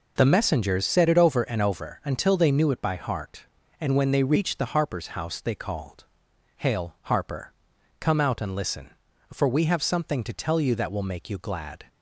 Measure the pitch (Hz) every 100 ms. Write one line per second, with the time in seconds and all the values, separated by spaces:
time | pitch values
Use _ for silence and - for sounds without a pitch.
0 | _ - 131 180 - 135 101 95 - -
1 | 165 165 170 131 - 113 104 95 80 -
2 | 147 127 196 190 160 139 156 127 98 92
3 | - 90 76 - - _ _ _ 147 135
4 | 139 135 135 165 196 - - 151 151 90
5 | - 98 82 - - 104 - 82 - -
6 | _ _ _ _ _ _ 139 104 85 _
7 | - 107 - 78 - _ _ _ _ _
8 | - 156 143 117 101 95 98 - - _
9 | _ _ _ - 139 135 165 175 - 175
10 | 165 139 110 - - 165 139 110 98 101
11 | 95 90 - 98 - 87 76 - - _